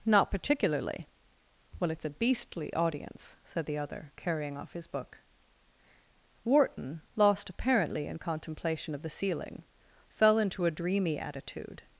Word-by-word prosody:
"Not 210 -3 +6
particularly." 275 +9 +1 0.7
"Well, 175 -3 +1
it's 160 0 -7
a - - 0
beastly 200 - -1
audience!" 165 -3 -2
said 165 -3 -4
the 150 0 -3
other, 145 0 -6
carrying 150 -4 -3
off - - -10
his 170 -1 -8
book. - - -8 1.3
Wharton, 230 - +3
lost 205 -2 +5
apparently 205 - +1
in - - -6
contemplation 160 -1 -3
of 145 - -9
the 160 - -4
ceiling, 190 +4 -3 0.4
fell 215 0 +6
into 195 -4 +1
a 170 - +4
dreamy 175 -1 0
attitude. 140 -2 -8
170 Hz, 135 wpm, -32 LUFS, 155-205 Hz, 1.3 s, Not